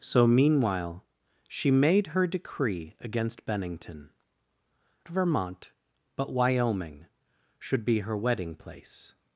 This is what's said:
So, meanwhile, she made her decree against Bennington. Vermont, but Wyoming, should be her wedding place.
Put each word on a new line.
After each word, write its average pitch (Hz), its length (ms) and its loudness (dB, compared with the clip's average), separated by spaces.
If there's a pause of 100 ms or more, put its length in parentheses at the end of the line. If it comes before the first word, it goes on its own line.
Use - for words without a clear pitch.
So, 123 220 4
meanwhile, 117 760 2 (440)
she - 220 -2
made 151 380 4
her 180 180 0
decree 110 760 -4
against 113 460 -4
Bennington. 87 640 -6 (1000)
Vermont, 156 640 0 (460)
but 135 160 -4
Wyoming, 120 760 0 (540)
should 117 260 -2
be 113 140 2
her 104 180 -4
wedding 104 380 -2
place. - 580 -16 (220)